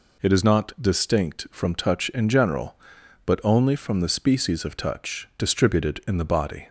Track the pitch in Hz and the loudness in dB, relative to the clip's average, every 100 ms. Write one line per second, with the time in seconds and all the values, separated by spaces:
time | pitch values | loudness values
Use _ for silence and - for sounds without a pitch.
0 | _ _ 98 95 107 107 - - 110 90 | _ _ 2 4 4 2 0 -4 -2 0
1 | - 113 82 - - - 90 85 - 87 | 0 0 0 -6 -18 -6 -4 -2 -2 -2
2 | - 127 107 135 107 69 64 _ - - | -4 -2 2 2 2 -2 -6 _ -20 -20
3 | - _ - 87 104 113 131 143 - 98 | -20 _ -2 0 4 4 4 0 -2 -2
4 | 87 - - 131 - 82 82 - - - | 0 0 0 0 0 -2 -4 -6 -6 -6
5 | - - - - 101 - 120 90 78 71 | -10 -12 -14 -6 -4 2 2 2 -2 -6
6 | - 90 80 85 71 - - | -4 -4 0 -2 -2 -10 -16